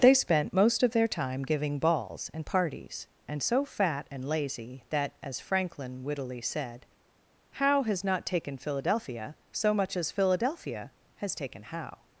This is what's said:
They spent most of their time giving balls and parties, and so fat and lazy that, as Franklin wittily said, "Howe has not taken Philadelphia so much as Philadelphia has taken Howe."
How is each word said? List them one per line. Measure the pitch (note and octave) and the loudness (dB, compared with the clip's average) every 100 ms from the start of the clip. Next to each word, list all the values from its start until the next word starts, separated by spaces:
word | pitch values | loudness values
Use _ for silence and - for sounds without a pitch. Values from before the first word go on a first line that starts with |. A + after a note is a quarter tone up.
They | B3 | 10
spent | C4+ - D#3 D3+ | 8 4 2 4
most | F3+ A3 - | 4 4 4
of | A#3+ | 2
their | A3+ A3+ | 4 0
time | - C3 C3 | 0 -2 -2
giving | C3+ D3+ D3 C#3+ | -2 0 0 2
balls | D#3 D3+ F#2+ E2+ - | 2 2 -2 -8 -8
and | D#3+ | -8
parties, | D3+ F#3 E3+ - - - - _ - | -2 0 0 -4 -10 -14 -14 _ -8
and | D3 | -4
so | - B3 | 0 0
fat | C#4+ - F#3 C#3+ - | 0 0 0 0 -6
and | C#3 C3 | -8 -2
lazy | D#3 C#3 - A#2 C3 _ | -2 -2 -6 -10 -14 _
that, | D3+ C#3+ _ | -2 -2 _
as | C#3 - | -10 -10
Franklin | - F#3+ F3+ - B2+ B2+ | -2 -2 -2 -6 -8 -6
wittily | C3 C#3+ B2+ B2 | -4 -4 -4 -6
said, | - D#3 B2+ B2 - _ _ _ _ _ _ - | -4 -4 -6 -10 -18 _ _ _ _ _ _ 0
"Howe | C#4 C#4 | 2 4
has | A3 F#3+ | 2 0
not | G3 F#3+ | 0 -2
taken | - F3+ - C3+ | 0 -2 -2 -6
Philadelphia | - C#3 C#3+ A3 - A#2 A2 - _ | -4 -2 0 0 -2 -8 -8 -12 _
so | - G#3+ | 0 2
much | G#3+ F#3+ | 2 0
as | F3+ E3 | -2 -2
Philadelphia | - F#3+ F3+ A#3+ E4+ D3 A2 A#2+ _ _ _ | 0 2 4 0 -2 -8 -8 -8 _ _ _
has | G3+ | -6
taken | - C#3 A2 | -4 -8 -8
Howe." | G#2 E3 C3 - _ _ | -10 -8 -8 -12 _ _